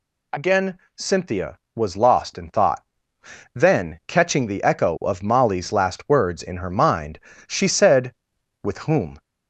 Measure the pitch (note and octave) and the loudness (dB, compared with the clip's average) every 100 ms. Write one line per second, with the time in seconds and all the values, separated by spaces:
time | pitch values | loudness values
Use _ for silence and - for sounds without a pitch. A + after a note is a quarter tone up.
0 | _ _ _ D3 F#3 F#3+ F#3+ F#3 _ - | _ _ _ -6 0 0 0 -8 _ -12
1 | - F#3+ F3+ G2 D2+ - _ - G#2+ G2 | -2 -2 0 -4 -6 -10 _ -4 -4 2
2 | A#2+ F#2 - - E2+ - F#2+ A#1 _ _ | 4 4 0 -14 -6 0 2 0 _ _
3 | _ _ - - - A#2+ E3+ D3 E2+ E2 | _ _ -20 -20 -16 2 4 4 -2 -10
4 | - F3+ F3 D3+ A2+ G2+ - D#3 F2 D#2+ | -2 0 2 0 -2 0 0 2 0 0
5 | - G2 G2+ B2 A#2+ F#2 F2+ G#2 F#2 - | -4 -4 0 2 2 0 -2 0 0 -4
6 | - C#3+ F#2 F2 - F2+ F2+ G2 D#3 F#2 | 0 0 2 -4 -10 -10 -6 0 0 0
7 | D2+ D#2 - - _ - F#3 - G3 C3+ | -6 -14 -20 -20 _ -4 -2 4 4 4
8 | B2 _ _ _ _ _ G2+ - - D3+ | 2 _ _ _ _ _ -8 -6 -2 -2
9 | D#2+ C#2 _ _ | -2 -12 _ _